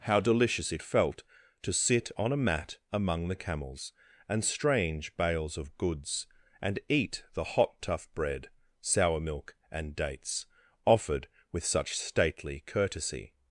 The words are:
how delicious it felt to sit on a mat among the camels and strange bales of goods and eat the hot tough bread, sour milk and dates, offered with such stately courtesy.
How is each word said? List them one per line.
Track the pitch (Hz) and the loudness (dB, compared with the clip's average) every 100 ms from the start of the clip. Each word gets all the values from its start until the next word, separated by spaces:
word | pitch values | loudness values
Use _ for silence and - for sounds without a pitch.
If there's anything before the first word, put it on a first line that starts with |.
how | - 104 | 4 4
delicious | 101 117 120 - - | 4 4 4 2 -4
it | 80 | -6
felt | - 120 80 - - - _ _ | 0 2 2 0 -18 -20 _ _
to | - | -4
sit | 87 - 120 - - | 0 2 2 0 -4
on | 110 | 0
a | 143 | 2
mat | 120 78 - - _ | 2 0 -4 -16 _
among | 104 98 82 85 | 0 0 0 -2
the | |
camels | 92 - 78 69 65 - _ - - - | -4 -4 -4 -6 -12 -14 _ -20 -20 -4
and | 107 | -2
strange | - - 147 131 85 78 - - | 0 0 2 2 2 -2 -6 -2
bales | 85 82 78 80 | 0 0 -2 -6
of | 71 - | -10 -2
goods | 92 76 71 - - _ _ _ | -2 -2 -6 -8 -10 _ _ _
and | 98 101 _ | -4 -4 _
eat | 147 101 - - | 0 0 -6 -8
the | - | -6
hot | 80 - - _ | -2 2 2 _
tough | - 82 - | -4 -4 -4
bread, | - 73 67 65 _ _ _ | -4 -2 -2 -8 _ _ _
sour | - - 87 80 | 0 4 4 2
milk | 80 71 - - _ | -2 -6 -10 -20 _
and | 80 76 | -8 -6
dates, | 73 73 69 - - - _ _ _ | -4 -6 -6 -8 -8 -10 _ _ _
offered | - 113 - 71 - _ _ | 6 6 4 -4 -4 _ _
with | 87 | -6
such | - 82 - - | 0 -2 -2 -6
stately | - - 82 - 73 69 | -2 2 2 0 -10 -10
courtesy. | - 107 98 - - 65 50 _ _ | -4 0 0 -2 -6 -8 -12 _ _